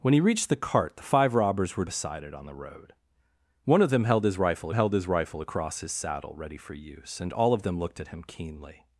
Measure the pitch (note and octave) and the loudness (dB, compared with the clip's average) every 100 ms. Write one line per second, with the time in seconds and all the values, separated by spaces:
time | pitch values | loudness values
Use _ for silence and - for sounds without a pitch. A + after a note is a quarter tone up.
0 | C3 D3 F#3+ A3+ - - - A#2+ D#2+ - | 6 6 6 2 0 -2 2 2 2 -8
1 | - C#3 C3+ A#2 G2+ G2 F#2 - F2+ - | 0 4 4 4 2 2 -2 -2 -4 -4
2 | D#2 D2+ D2 C#2+ C#2+ C#2 C#2 D#2+ - _ | -6 -8 -10 -12 -12 -12 -14 -16 -20 _
3 | _ _ _ _ _ _ - F3 F3 B2+ | _ _ _ _ _ _ 4 6 6 4
4 | A2+ A2+ G#2 F#2 F2+ E2 D#2+ A2 G#2+ G2+ | 4 4 4 2 0 0 -2 2 2 2
5 | F2+ F2 D#2+ D2+ D#2 F2 D#2 - D#2+ - | 2 0 0 -6 -6 -4 -4 -8 -10 -8
6 | D#2+ D2 C#2 D2+ D2+ D2+ - D2 D2+ D2 | -6 -6 -8 -12 -12 -12 -14 -14 -14 -16
7 | - - F2+ - A#2 A#2 G2+ F2 E2+ - | -16 -8 -8 0 2 2 -2 -2 -4 -6
8 | - E2+ - - E2 D#2 D2 D2+ _ | -12 -12 -14 -12 -12 -12 -16 -20 _